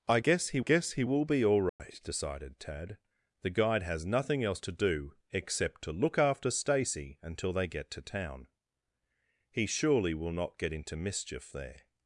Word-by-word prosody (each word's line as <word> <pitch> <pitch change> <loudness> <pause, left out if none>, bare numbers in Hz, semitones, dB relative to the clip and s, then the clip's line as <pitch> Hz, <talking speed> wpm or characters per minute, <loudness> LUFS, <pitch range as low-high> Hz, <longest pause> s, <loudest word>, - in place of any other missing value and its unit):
"I 115 0 +6
guess 165 +9 +4
he 135 - 0
guess 160 +6 +4
he 130 - 0
will 140 +4 +2
be 140 -7 +3
all 105 -1 +6
right," 90 - -5
decided 70 -2 -6
Tad. 85 +7 -10 0.4
"The 95 - -1
guide 110 +1 +3
has 85 -1 -4
nothing 130 +4 +1
else 95 -4 -1
to 95 - -6
do 75 -4 -1 0.2
except - - -2
to 80 - -5
look 155 - 0
after 140 -3 +4
Stacy 115 - 0
until 85 +3 -5
they 95 -1 0
get - - -8
to - - -8
town. 75 -10 -7 1.0
He 110 - +1
surely 105 - +3
will 85 +2 -4
not 85 +1 -4
get 80 - -2
into 80 0 -8
mischief 90 +4 -5
there." 65 -2 -11
100 Hz, 180 wpm, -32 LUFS, 80-130 Hz, 1.0 s, I